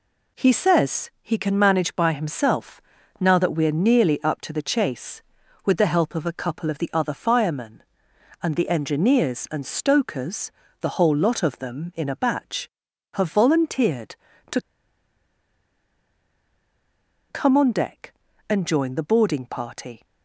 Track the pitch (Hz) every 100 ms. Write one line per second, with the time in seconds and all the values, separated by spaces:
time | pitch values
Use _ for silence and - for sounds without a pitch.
0 | _ _ _ - 262 240 381 330 139 -
1 | - _ - 220 202 196 202 190 180 -
2 | 165 143 151 - 277 135 - - _ _
3 | _ _ 185 185 180 160 156 156 202 240
4 | 185 147 156 - - 151 - - 180 123
5 | - - _ _ _ _ - 180 196 170
6 | 160 165 160 - 175 - 156 143 160 165
7 | 151 139 - 240 202 143 110 113 _ _
8 | _ _ _ - 170 156 170 170 143 143
9 | 208 277 147 123 - 156 135 - - 285
10 | 262 135 127 - - _ _ _ 156 -
11 | 165 147 196 240 156 - 127 127 170 165
12 | 139 131 247 147 _ - - _ _ _
13 | _ - 175 208 247 330 320 - 226 127
14 | 110 - _ _ _ 247 _ _ _ _
15 | _ _ _ _ _ _ _ _ _ _
16 | _ _ _ _ _ _ _ _ _ _
17 | _ _ _ - 277 269 269 202 131 _
18 | - _ _ _ - 202 165 156 131 131
19 | 151 226 214 143 123 - 123 - 131 113
20 | _ _